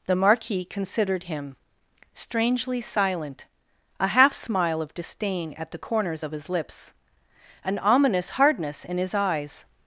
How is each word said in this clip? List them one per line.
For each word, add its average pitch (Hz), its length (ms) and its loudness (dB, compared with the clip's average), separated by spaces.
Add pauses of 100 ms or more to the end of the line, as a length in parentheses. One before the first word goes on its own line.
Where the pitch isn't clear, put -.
The 185 100 2
Marquis 196 500 2
considered 190 580 -2
him, 143 320 -6 (580)
strangely 247 680 -2
silent, 180 640 -2 (540)
a 190 80 2
half 254 260 6
smile 170 480 0
of 151 120 -4
disdain 175 640 -4
at 160 140 -8
the 165 60 -10
corners 180 480 -2
of 156 100 -4
his 151 160 -8
lips, - 460 -4 (680)
an 196 160 0
ominous 220 500 4
hardness 233 540 2
in 180 140 -2
his 185 160 0
eyes. 170 520 -2 (200)